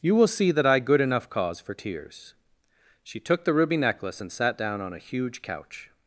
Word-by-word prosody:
You 175 +6 +3
will 230 0 +8
see 200 -4 +2
that 150 -3 +2
I 135 0 +7
good 140 +4 +4
enough 125 -3 0
cause - - -3
for - - -10
tears." - - -11 0.7
She - - -12
took 170 +1 0
the 165 - +2
ruby 160 +1 +3
necklace 110 -9 -2
and 95 -4 -11
sat 120 +7 -1
down 105 -2 -4
on 95 -2 -8
a 85 - -12
huge 125 +4 -6
couch. - - -11
135 Hz, 215 wpm, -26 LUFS, 115-165 Hz, 0.7 s, will